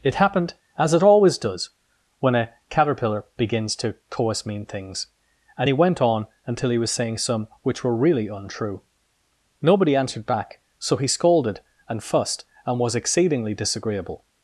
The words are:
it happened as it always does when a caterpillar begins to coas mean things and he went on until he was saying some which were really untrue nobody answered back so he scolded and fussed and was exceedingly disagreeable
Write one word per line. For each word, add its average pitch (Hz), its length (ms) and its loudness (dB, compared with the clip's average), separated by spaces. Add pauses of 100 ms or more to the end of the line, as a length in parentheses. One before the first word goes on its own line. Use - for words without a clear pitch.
it 135 120 0
happened 190 400 0 (220)
as 151 160 2
it 170 100 4
always 202 340 8
does 95 320 -6 (500)
when 127 160 2
a 117 140 0 (200)
caterpillar 123 560 0 (100)
begins 110 420 -2
to 107 180 -4 (160)
coas 110 340 -2
mean 104 200 -8
things 95 420 -10 (500)
and 127 120 0
he 135 60 2
went 170 280 2
on 113 260 2 (180)
until 123 240 -4
he 120 80 0
was 117 140 -2
saying 113 260 -4
some 110 300 -4 (140)
which 127 220 -4
were 120 120 0
really 123 320 2
untrue 98 540 -8 (800)
nobody 165 340 4
answered 127 300 -2
back 107 340 -4 (180)
so - 200 -2
he 131 100 -2
scolded 147 540 2 (260)
and 113 160 -8
fussed - 420 -4 (200)
and 123 140 -2
was 120 160 0
exceedingly 120 580 0
disagreeable 104 720 -6 (180)